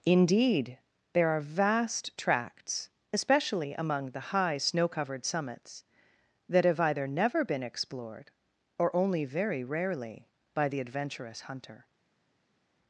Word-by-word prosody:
Indeed, 180 - +5 0.3
there 170 -2 +5
are 155 -1 +1
vast 205 +9 0
tracts, - - -1 0.2
especially 210 - +2
among 145 -5 -3
the 130 +1 -9
high 185 -6 +2
snow 170 +5 +2
covered 135 -6 -6
summits, 140 -9 -5 0.7
that 180 0 +5
have 175 -2 +4
either 150 -4 +2
never 230 - +1
been 140 - -3
explored, 120 -2 -7 0.5
or 175 0 +1
only 180 -5 +2
very 160 +1 -2
rarely, 145 - -5 0.2
by 150 -2 +1
the 140 0 -4
adventurous 130 -2 -7
hunter. 130 -5 -14
155 Hz, 120 wpm, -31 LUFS, 135-180 Hz, 0.7 s, Indeed